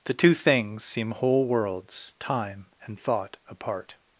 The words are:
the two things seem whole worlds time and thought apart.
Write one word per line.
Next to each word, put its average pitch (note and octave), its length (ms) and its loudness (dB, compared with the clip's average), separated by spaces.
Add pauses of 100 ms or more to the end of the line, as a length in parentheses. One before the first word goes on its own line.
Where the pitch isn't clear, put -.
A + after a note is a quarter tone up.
the C3+ 80 -2
two E3+ 200 6
things A2 500 2
seem A2+ 280 -2
whole B2+ 360 2
worlds G#2 720 -2
time G2+ 460 -4 (200)
and G#2 140 -10
thought G#2 400 -2 (120)
apart. G2 460 -8 (240)